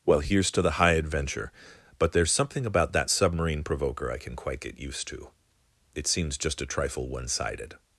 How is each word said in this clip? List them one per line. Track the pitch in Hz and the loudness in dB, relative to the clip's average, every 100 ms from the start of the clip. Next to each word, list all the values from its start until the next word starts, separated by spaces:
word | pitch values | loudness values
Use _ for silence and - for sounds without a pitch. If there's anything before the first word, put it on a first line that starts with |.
Well, | - 76 | 6 4
here's | 71 98 95 | 6 2 4
to | - | 2
the | 87 | 2
High | 76 87 | 4 4
Adventure, | 80 78 76 71 58 53 - - - - - | 4 2 -4 -4 -6 -8 -12 -20 -20 -20 0
but | 82 | 4
there's | 87 85 | 4 4
something | - 139 147 | 2 0 -2
about | 117 95 78 | 0 2 2
that | 82 67 | 0 0
Submarine | - 95 85 82 76 | 2 2 2 0 -2
Provoker | 71 73 71 64 62 | -2 -2 -2 -2 -6
I | 62 | -6
can | - | -10
quite | 60 - 64 | -10 -8 -8
get | 58 - | -10 -10
used | 69 67 - | -10 -8 -10
to. | - - _ _ _ _ _ _ | -12 -16 _ _ _ _ _ _
It | - 76 | -6 -2
seems | - 80 69 | 0 -2 -2
just | 80 - | -4 -4
a | 67 | -6
trifle | - 69 - 64 | -2 -2 -4 -6
one | 64 62 | -6 -4
sided. | - 55 - 57 - _ | -4 -4 -6 -14 -18 _